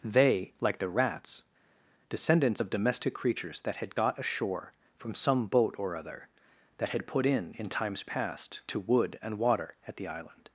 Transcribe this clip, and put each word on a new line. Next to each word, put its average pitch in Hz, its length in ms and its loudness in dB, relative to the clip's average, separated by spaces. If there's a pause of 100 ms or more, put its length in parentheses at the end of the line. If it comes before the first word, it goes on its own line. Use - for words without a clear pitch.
They, 113 560 4
like 107 200 2
the 95 100 0
rats, 113 540 -2 (640)
descendants 131 540 4
of 98 80 0
domestic 113 440 0
creatures - 480 -4
that - 160 -4
had 104 200 -6
got 117 240 0
ashore 98 560 -4 (240)
from 110 160 -8
some 131 320 2
boat 113 320 4
or 92 180 -4
other 78 320 -12 (480)
that 107 140 -2
had - 180 -2
put 131 180 0
in 110 280 0
in 107 160 -6
times 104 340 -4
past - 640 -6
to - 120 -4
wood 104 440 2
and 110 160 -6
water 107 380 0 (120)
at - 80 -14
the 95 120 -8
island. 82 340 -10 (120)